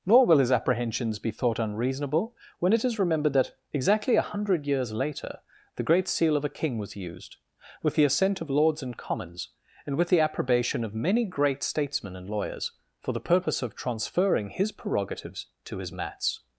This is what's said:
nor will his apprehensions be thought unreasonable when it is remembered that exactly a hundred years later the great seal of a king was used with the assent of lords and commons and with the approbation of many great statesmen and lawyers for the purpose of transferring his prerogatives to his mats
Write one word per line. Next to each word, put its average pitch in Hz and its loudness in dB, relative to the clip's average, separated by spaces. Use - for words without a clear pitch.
nor 233 8
will 165 8
his 127 4
apprehensions 117 0
be 113 -2
thought 117 0
unreasonable 135 -2
when 185 4
it 226 0
is 240 -2
remembered 156 2
that 131 2
exactly 196 2
a 151 2
hundred 190 -2
years 135 0
later - -4
the - -4
great 180 2
seal 160 2
of 143 0
a 147 -2
king 131 -4
was 101 -6
used 90 -10
with - 0
the 151 6
assent 190 0
of 143 -6
lords 151 2
and 127 -6
commons 90 -8
and 139 -2
with 165 0
the 175 4
approbation 127 0
of 104 -6
many 185 0
great 143 0
statesmen - -4
and 92 -8
lawyers 101 -4
for - -4
the 113 -2
purpose 175 0
of 117 -6
transferring 123 0
his 214 -2
prerogatives 98 -4
to 101 -6
his 92 -6
mats - -6